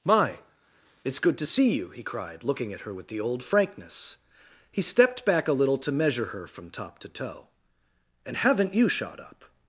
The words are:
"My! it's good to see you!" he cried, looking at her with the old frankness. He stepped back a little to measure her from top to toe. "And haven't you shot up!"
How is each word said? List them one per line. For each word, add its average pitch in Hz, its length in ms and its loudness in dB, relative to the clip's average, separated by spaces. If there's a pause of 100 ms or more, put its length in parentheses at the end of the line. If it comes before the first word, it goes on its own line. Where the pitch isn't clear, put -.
"My! 180 360 2 (640)
it's 135 160 -2
good 165 180 4
to 151 100 0
see 254 260 6
you!" 95 180 -2
he 113 140 -14
cried, 85 400 -10
looking 123 280 -4
at 92 100 -10
her 104 120 -8
with 92 140 -12
the 107 120 -8
old 120 240 -4
frankness. - 720 -2 (540)
He 196 100 -2
stepped - 440 2
back 170 220 2
a 147 60 2
little 135 260 2
to 139 120 -4
measure 139 340 0
her 90 220 -10
from 87 220 -16
top 92 300 -12
to - 80 -14
toe. 101 400 -12 (800)
"And 120 120 -8
haven't 196 400 2
you 220 140 6
shot 87 340 -2
up!" - 240 -20 (240)